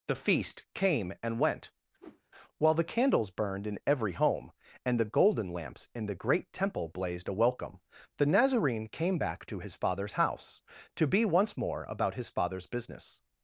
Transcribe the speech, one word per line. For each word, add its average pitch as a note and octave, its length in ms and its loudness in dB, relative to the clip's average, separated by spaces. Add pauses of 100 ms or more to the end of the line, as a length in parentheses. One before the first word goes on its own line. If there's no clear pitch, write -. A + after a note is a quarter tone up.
The C3+ 80 0
feast - 580 -2
came B2+ 480 0
and A#2 180 -4
went. C#3 320 0 (880)
While D#3 160 6
the D#3+ 100 2
candles F#3+ 460 2
burned G2+ 360 -2
in G#2 200 -4
every A#2 260 2
home, F2+ 400 0 (320)
and B2 160 2
the G#2+ 80 2
golden C#3 420 2
lamps E2 440 -8
in A2+ 100 -4
the G2 100 -2
great B2 380 0
Temple C#3 360 -2
blazed F2+ 380 -4
a G2 60 -2
welcome, A2 480 2 (380)
the D3 80 4
Nazarene E3 600 2
came F3 300 -2
back F2+ 280 -4
to G2 160 -6
His F2+ 160 -10
Father's G2 420 -2
house, - 420 -2 (360)
to D#3 100 4
be G3 180 2
once F#3+ 320 2
more D#2+ 280 -2
about G#2 300 -2
His B2 140 -6
Father's F#2 380 -2
business. - 540 -8 (220)